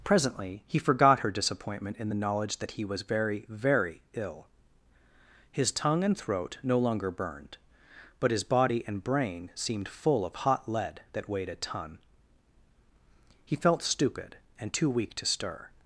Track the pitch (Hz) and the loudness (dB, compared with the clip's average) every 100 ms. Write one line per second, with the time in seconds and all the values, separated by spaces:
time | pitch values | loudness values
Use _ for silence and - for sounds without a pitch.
0 | - 202 135 - 95 101 _ 151 - 127 | 6 4 4 -2 -8 -10 _ 0 2 8
1 | 139 131 110 98 - 101 - 104 101 107 | 8 8 4 0 -4 -4 -8 -8 -8 -6
2 | 107 104 104 104 107 - 107 - 101 98 | -4 -2 0 -2 -2 -6 -8 -8 -6 -6
3 | 92 110 110 104 - 107 131 135 90 80 | -2 0 0 -2 -8 -2 2 2 0 -6
4 | _ 120 98 76 - _ _ _ _ _ | _ -6 -6 -8 -20 _ _ _ _ _
5 | _ _ - - _ - 123 - 147 160 | _ _ -20 -20 _ -2 -2 2 2 2
6 | 196 196 - 95 90 - 131 123 123 107 | 2 0 0 -2 -2 -6 0 2 2 0
7 | 95 85 90 71 71 - _ _ - - | -2 -4 -6 -6 -18 -20 _ _ -20 -20
8 | - _ 127 110 98 127 127 120 - 101 | -20 _ 0 0 2 2 4 0 -4 -6
9 | 117 139 117 87 90 - - 107 98 - | -2 0 0 -6 -12 -8 -4 -4 -6 -2
10 | 160 131 90 - 135 131 - 110 90 80 | 2 2 0 -2 0 0 0 -2 -4 -8
11 | - 110 104 98 90 85 - 104 80 80 | -8 -8 -4 -4 -4 -8 -8 -8 -8 -14
12 | _ _ _ _ _ _ _ _ _ _ | _ _ _ _ _ _ _ _ _ _
13 | _ _ _ _ - 147 170 170 - - | _ _ _ _ -6 2 2 2 -2 0
14 | 131 - 92 - _ - 104 - 151 120 | 0 0 -14 -20 _ -10 -6 0 0 0
15 | 107 - - - 98 80 - - | -2 -4 -4 -4 -4 -8 -16 -20